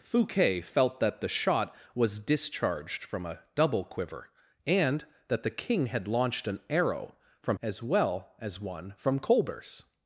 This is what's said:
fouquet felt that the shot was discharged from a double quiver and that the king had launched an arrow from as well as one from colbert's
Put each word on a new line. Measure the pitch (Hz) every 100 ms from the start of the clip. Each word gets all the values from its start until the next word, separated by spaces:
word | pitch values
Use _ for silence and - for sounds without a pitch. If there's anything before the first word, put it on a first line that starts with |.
fouquet | - 240 214 196 139 92
felt | - - 131 -
that | 110 -
the | 98
shot | - - 139 104 - -
was | 123 113 104
discharged | 104 151 - - 104 78 82 -
from | - 98
a | 87 82 _
double | - 156 113
quiver | 90 - 85 67 - _ _ _
and | - 190 143 147 - _ _
that | 117
the | 110
king | - - 226 123
had | 123 95
launched | 117 127 117 107
an | 98 -
arrow | 156 147 85 - _ _ _
from | - 107
as | 113 98
well | 117 202 123 92 - _
as | 110 92
one | 101 87 92 -
from | 135 135
colbert's | - 247 120 65 - - _ _